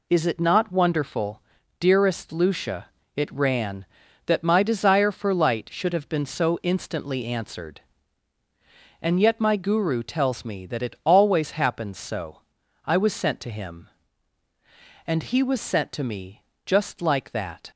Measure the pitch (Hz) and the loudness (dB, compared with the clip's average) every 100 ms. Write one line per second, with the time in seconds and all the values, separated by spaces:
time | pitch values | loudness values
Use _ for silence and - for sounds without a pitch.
0 | _ 175 165 - 170 190 220 185 175 165 | _ 2 2 0 4 4 2 2 2 2
1 | 139 120 104 107 _ _ _ _ 175 190 | -2 -4 -6 -8 _ _ _ _ 4 6
2 | 196 180 - 165 180 185 - 90 - _ | 4 0 -10 0 0 0 -6 -8 -10 _
3 | _ - 147 139 135 127 107 98 95 _ | _ -4 -4 0 0 0 -2 -6 -12 _
4 | _ _ - 165 170 175 208 214 202 196 | _ _ -2 0 4 2 2 2 4 4
5 | 208 - 202 185 147 113 - - 180 170 | 2 0 -2 2 2 0 -6 -6 -4 -4
6 | - 151 143 - 165 175 175 185 - 170 | -4 -4 -4 0 0 0 -2 -2 -2 -8
7 | 143 131 117 120 110 - 80 76 _ _ | -4 -6 -4 -6 -6 -10 -12 -14 _ _
8 | _ _ _ _ _ _ _ _ _ _ | _ _ _ _ _ _ _ _ _ _
9 | 170 180 214 226 220 208 185 214 185 120 | -2 4 2 4 0 0 0 0 0 -2
10 | 120 165 135 123 117 98 90 123 123 - | -4 -2 -2 -2 -8 -10 -8 -6 -6 -4
11 | 156 185 208 180 151 - 135 - 104 95 | 4 6 6 2 0 0 -2 -2 -8 -8
12 | - 104 80 - _ _ _ _ - 175 | -8 -8 -8 -14 _ _ _ _ -2 0
13 | 208 - 160 - 123 107 92 85 - _ | 0 0 -4 -4 -8 -8 -10 -12 -20 _
14 | _ _ _ _ _ _ _ _ - - | _ _ _ _ _ _ _ _ -20 -16
15 | - 165 - 254 262 262 - 165 131 - | -4 -4 0 0 0 -2 0 -2 -2 -6
16 | 131 101 92 104 _ _ - 190 - - | -6 -6 -10 -18 _ _ 0 0 0 -4
17 | 170 139 - 113 92 80 - | 0 0 -2 -6 -6 -10 -18